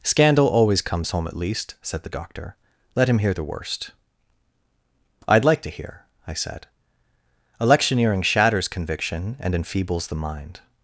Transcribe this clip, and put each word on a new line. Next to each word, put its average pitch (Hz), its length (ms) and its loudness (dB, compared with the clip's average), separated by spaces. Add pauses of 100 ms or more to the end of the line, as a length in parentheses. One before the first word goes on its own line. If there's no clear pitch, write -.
"Scandal 147 440 4
always 107 340 4
comes - 300 -4
home 82 180 -2
at 80 100 -8
least," 90 460 -6
said - 200 -6
the - 60 -14
doctor. - 460 -10 (400)
"Let 127 140 4
him 117 100 4
hear 101 140 2
the 85 100 -4
worst." - 480 -10 (1400)
"I'd - 180 4
like 156 180 2
to 151 60 -10
hear," - 360 -14 (220)
I 78 60 -10
said. - 340 -8 (920)
"Electioneering 117 640 4
shatters 107 460 2
conviction 85 680 -6
and 90 160 -2
enfeebles 87 560 -2
the 82 60 -6
mind." 76 460 -8 (240)